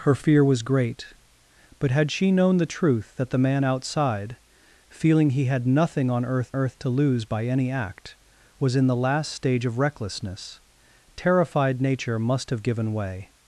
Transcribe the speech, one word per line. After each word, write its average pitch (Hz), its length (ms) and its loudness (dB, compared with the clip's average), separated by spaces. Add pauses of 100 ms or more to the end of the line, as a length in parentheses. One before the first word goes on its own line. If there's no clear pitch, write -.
Her 143 140 4
fear 147 280 4
was 135 200 2
great; 123 500 -4 (640)
but 135 140 -2
had 151 180 2
she 190 220 0
known 185 260 4
the 170 80 2
truth 127 520 0
that 127 120 -4
the - 80 -2
man 135 260 2
outside, 127 760 -4 (520)
feeling 156 400 2
he 135 160 0
had 127 220 0
nothing 139 420 2
on 123 160 0
earth 127 300 -4
earth 135 280 -4
to 135 100 -4
lose 123 360 0
by 113 200 -4
any 127 240 -2
act, 123 480 -8 (400)
was 131 160 0
in 131 140 4
the 127 80 2
last 131 380 -2
stage 127 320 -2
of 120 140 -2
recklessness, - 840 -6 (560)
terrified 151 640 2
nature 127 380 -2
must 123 320 -2
have 110 120 -4
given 113 300 -2
way. 95 380 -6 (160)